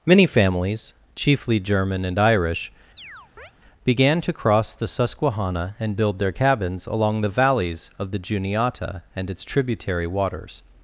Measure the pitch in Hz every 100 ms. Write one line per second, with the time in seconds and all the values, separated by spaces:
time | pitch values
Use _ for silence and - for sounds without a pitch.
0 | - 190 185 120 98 90 92 110 - _
1 | _ - - 139 - 110 95 98 95 95
2 | 92 90 107 107 82 82 - _ _ -
3 | - - - - 622 _ - _ - 120
4 | 135 165 170 156 113 107 110 - - -
5 | 120 - 147 107 95 87 90 104 110 101
6 | 107 95 98 90 135 127 90 90 - 110
7 | 107 110 107 98 135 127 87 82 - -
8 | 98 98 90 104 98 104 123 - - 87
9 | - - 92 92 - 143 127 113 - 87
10 | 85 98 95 85 82 - - -